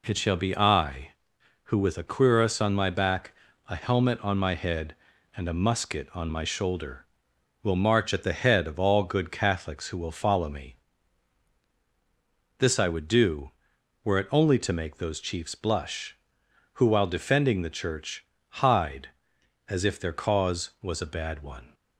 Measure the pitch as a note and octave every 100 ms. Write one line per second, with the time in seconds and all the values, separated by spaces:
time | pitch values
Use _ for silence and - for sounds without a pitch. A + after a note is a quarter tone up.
0 | - G2 G#2+ F2+ F#2+ - G#2 G2 D2 C2+
1 | C#2+ _ _ _ _ _ - G#2+ G2 F2
2 | E2+ - C3 A2+ A2+ - G#2 G2 F#2+ F2+
3 | F#2+ F#2 - _ _ _ - F#2 - B2
4 | B2 A#2 G2+ G2 F#2+ F2 F2 D#2+ D#2 -
5 | _ _ _ - F2 E2+ G#2 A#2 - D2+
6 | C2+ F2 E2 D#2+ D#2+ - F#2 F2+ D2 C2
7 | _ _ _ _ _ _ G#2 F#2 G#2 A2+
8 | G#2+ F#2+ - E2+ B2+ G#2 D#2 D2+ F#2+ G#2
9 | F#2 G2 E2+ - G#2 F#2 - D2 - F#2
10 | E2 - G#2+ G2 D#2 C#2+ C2 - _ _
11 | _ _ _ _ _ _ _ _ _ _
12 | _ _ _ _ _ _ C3 - F#2 E2
13 | D#2 A#2 G#2 D2+ C2 _ _ _ _ _
14 | A2 F#2+ G2 D3 D#3 B2+ - E2+ D#2+ -
15 | E2+ D2+ - F2+ D#2+ - G#2+ F2+ C#2+ -
16 | - - _ _ _ _ _ - A#2+ G#2+
17 | G2 F2 - C#3+ C#3 G2 E2 - F2 D#2
18 | - - _ _ _ - C3+ A2 D#2 C#2
19 | - _ _ _ _ _ - F#2+ G2 -
20 | F2+ D#2+ - G2+ F#2 F2 - _ F#2+ E2
21 | D#2+ E2+ D#2+ D2+ C#2+ C2 - _ _